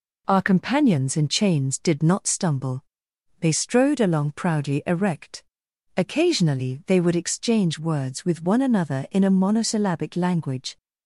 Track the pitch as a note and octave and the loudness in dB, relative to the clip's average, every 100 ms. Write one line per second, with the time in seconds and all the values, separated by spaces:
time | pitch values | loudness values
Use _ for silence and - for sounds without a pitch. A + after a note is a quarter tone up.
0 | _ _ - G3 - F#3 - C4+ C#4+ D3+ | _ _ 0 0 2 0 2 2 4 2
1 | C3 D#3+ D3 - G#3 D#3 C3+ - F3+ D3+ | 0 0 -2 0 2 2 -2 -2 -2 2
2 | D#3+ F#3+ - - F3+ C3+ C3 B2+ _ _ | 2 0 -2 -2 -2 -2 -4 -8 _ _
3 | _ _ _ _ E3 D3+ - A#3+ C#4 D4 | _ _ _ _ -2 -2 0 2 2 2
4 | G3+ D#3 D3 - F3+ D#3 C#3+ C#3 - E3+ | 0 2 -2 -2 -2 -2 -2 -4 -2 -2
5 | G3+ C#3+ - - _ _ _ _ _ - | -2 -4 -12 -20 _ _ _ _ _ -4
6 | F3+ C#4 F4 D#4 D#3+ C3+ C3 C3+ - F#3 | -2 0 0 2 0 0 -4 -8 0 2
7 | E3+ E3+ E3 - - A3+ F3 D3+ D#3+ D3+ | 2 0 -4 -6 0 0 0 -2 -4 -2
8 | C3 C3+ F3+ E3 E3 A#3 C4+ A3 D#3 C3+ | -4 -4 -4 -2 0 0 2 0 0 -4
9 | - F#3+ G3 F#3+ F#3 A3 G#3+ A3 G3+ E3 | -2 2 4 4 2 0 0 -2 -2 -2
10 | D#3 F3 F3+ F3 C#3+ C3 - - _ _ | -4 -2 0 -2 -2 -8 -8 -16 _ _